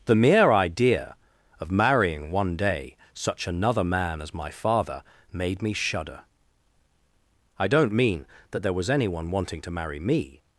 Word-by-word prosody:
The 115 - +5
mere 175 - +7
idea 95 +7 +2 0.4
of 80 +3 -9
marrying 90 - +2
one 95 -3 -1
day 85 -9 -2 0.2
such - - -4
another 95 +5 0
man 90 -3 -2
as 75 - -12
my 75 -2 -8
father 110 +5 -2 0.3
made 90 +2 -4
me 105 -1 -2
shudder. - - -3 1.4
I - - 0
don't 150 -5 +4
mean 105 - +1 0.3
that - - -5
there 95 - 0
was 90 +7 -3
anyone 95 - -1
wanting 95 -4 -4
to 85 - -11
marry 80 -4 -7
me. - - -2
90 Hz, 155 wpm, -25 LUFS, 85-110 Hz, 1.4 s, mere